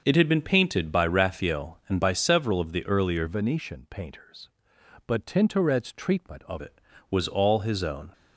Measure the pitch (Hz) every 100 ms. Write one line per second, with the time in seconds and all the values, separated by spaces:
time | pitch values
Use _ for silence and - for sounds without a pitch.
0 | - 147 156 160 147 190 185 95 80 85
1 | 85 92 95 - 90 73 73 - - 92
2 | 95 92 - 170 131 92 82 85 - 101
3 | 92 85 82 101 107 156 - 71 - -
4 | 82 - - - - _ _ _ _ -
5 | - 113 - 185 214 202 165 131 - -
6 | - 190 - 71 - 85 73 _ _ -
7 | _ 95 85 98 101 107 107 101 85 69
8 | 85 _ _